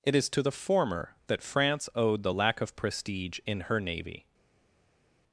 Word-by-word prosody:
It 140 +1 +3
is 140 -1 +5
to 140 - +2
the 140 0 +1
former 165 - 0
that - - -1
France 140 +1 +2
owed 110 -3 +2
the 95 -2 +1
lack 100 +3 +2
of - - -4
prestige 95 -4 -4
in 105 -3 -2
her 110 +5 0
navy. 85 -1 -6
105 Hz, 170 wpm, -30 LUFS, 90-140 Hz, -, is